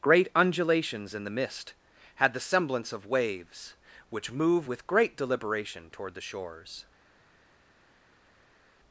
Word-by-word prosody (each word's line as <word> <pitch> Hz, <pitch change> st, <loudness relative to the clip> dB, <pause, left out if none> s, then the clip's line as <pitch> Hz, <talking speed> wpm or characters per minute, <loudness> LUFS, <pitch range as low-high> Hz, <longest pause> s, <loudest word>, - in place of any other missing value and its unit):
Great 180 Hz, +3 st, +7 dB
undulations 165 Hz, -, +3 dB
in 105 Hz, -1 st, -7 dB
the -, -, -5 dB
mist 125 Hz, +3 st, -5 dB, 0.4 s
had 135 Hz, -3 st, +4 dB
the 130 Hz, -, -5 dB
semblance 130 Hz, -6 st, +1 dB
of 105 Hz, -4 st, -10 dB
waves, 100 Hz, -8 st, -3 dB, 0.3 s
which -, -, -6 dB
move 160 Hz, +3 st, +2 dB
with 125 Hz, 0 st, -8 dB
great 225 Hz, +5 st, +4 dB
deliberation 110 Hz, -, -3 dB
toward -, -, -11 dB
the -, -, -13 dB
shores. 85 Hz, -3 st, -10 dB
125 Hz, 120 wpm, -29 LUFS, 105-165 Hz, 0.4 s, Great